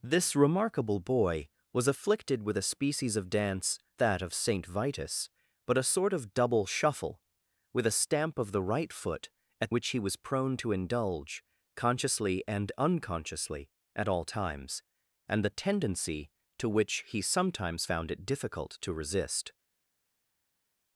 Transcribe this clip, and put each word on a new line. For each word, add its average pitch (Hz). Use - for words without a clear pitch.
This 156
remarkable 143
boy 87
was 123
afflicted 139
with 104
a 98
species 135
of 95
dance 98
that 98
of 87
Saint 98
Vitus, 98
but 123
a 131
sort 190
of 127
double 120
shuffle, -
with 123
a 110
stamp 151
of 104
the 98
right 113
foot -
at 110
which 117
he 127
was 98
prone 131
to 117
indulge, 92
consciously 117
and 104
unconsciously, 82
at 104
all 90
times, 76
and 107
the 101
tendency 98
to 123
which 107
he 104
sometimes 98
found 82
it 90
difficult 104
to 90
resist. 78